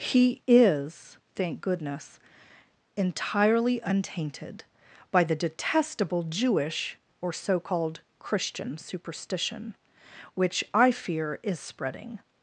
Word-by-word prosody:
He 250 -1 +4
is, 185 - +5 0.2
thank 180 -4 -3
goodness, 155 -6 -5 0.8
entirely 215 +5 +2
untainted 185 -7 -4 0.5
by 180 -1 +6
the 165 -1 0
detestable 180 - -1
Jewish 165 - 0 0.2
or 175 -1 -3
so 185 +2 0
called 165 -3 -3 0.2
"Christian" 150 - -3
superstition, 185 +6 -6 0.6
which 185 -1 +1
I 245 +4 +7
fear 160 -10 -4
is 195 -7 -3
spreading. 195 - -8
185 Hz, 95 wpm, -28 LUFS, 160-225 Hz, 0.8 s, I